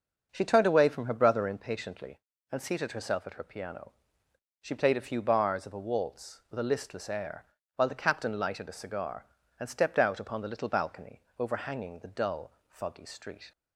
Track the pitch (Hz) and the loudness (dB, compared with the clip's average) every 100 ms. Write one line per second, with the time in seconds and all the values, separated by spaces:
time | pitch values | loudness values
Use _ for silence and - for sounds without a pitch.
0 | _ _ _ - 185 226 196 160 147 147 | _ _ _ -4 6 6 8 8 6 4
1 | 120 113 120 113 101 101 - 113 - 90 | -4 6 6 6 0 -4 -6 -6 -6 -10
2 | 65 - _ _ _ 135 - 175 143 113 | -14 -14 _ _ _ -8 -4 -4 -4 -6
3 | - 95 - - - 107 92 80 - _ | -2 -4 -4 -12 -12 -8 -8 -8 -14 _
4 | _ _ _ _ _ _ - 131 139 123 | _ _ _ _ _ _ -10 2 4 4
5 | - 123 107 113 104 95 104 101 101 120 | 0 -2 4 6 6 2 -4 -10 -2 -2
6 | 87 - - - _ 113 120 135 - 95 | -2 -6 -18 -20 _ -4 0 0 -2 -12
7 | - 104 87 - _ _ _ - 127 135 | -6 -6 -6 -10 _ _ _ 0 0 2
8 | 165 147 117 104 95 101 95 - 92 101 | 0 0 -2 -2 -4 -4 -10 -12 -8 -6
9 | 82 55 - _ _ _ 123 - 170 - | -6 -8 -16 _ _ _ -10 0 2 4
10 | 113 92 101 110 104 113 120 107 80 - | 4 2 -6 -6 -6 -6 -2 0 0 -6
11 | - - _ - 120 117 - 135 90 85 | -16 -18 _ -6 -4 -2 -4 -8 -8 -10
12 | 95 101 104 80 - _ _ - 90 - | -12 -2 -2 -2 -10 _ _ -8 -8 -8
13 | 76 - - 85 - _ _ | -16 -14 -14 -14 -18 _ _